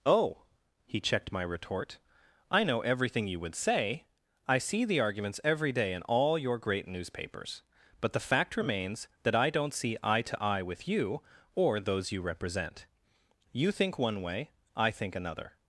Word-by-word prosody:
Oh!" - - +5 0.4
he - - -3
checked - - +1
my 95 -1 -2
retort 85 -1 -5 0.5
"I - - +6
know 115 - +2
everything 125 -3 +1
you 90 -2 -4
would 85 -1 -7
say. - - +1 0.4
I 130 -1 +6
see 205 - +1
the 210 -6 +3
arguments 105 -1 0
every 155 -1 +3
day 95 -7 +1
in 90 - -5
all 145 +7 +4
your 125 -4 0
great 100 -3 -1
newspapers. 90 -1 -8 0.4
But - - 0
the - - -1
fact - - +3
remains 95 +4 -1
that 115 - +3
I 150 +7 +5
don't 145 -2 0
see 115 -3 -1
eye 110 +1 +4
to 110 - -5
eye 100 -2 +1
with 90 -1 -8
you, - - 0 0.3
or 105 - +4
those 95 -1 -1
you 95 -2 -3
represent. 90 0 -4 0.7
You 165 +12 +2
think 190 -4 +1
one 110 -6 0
way, 90 - -5 0.2
I 110 0 +4
think 100 -3 -5
another. 85 -4 -7
110 Hz, 175 wpm, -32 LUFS, 95-130 Hz, 0.7 s, I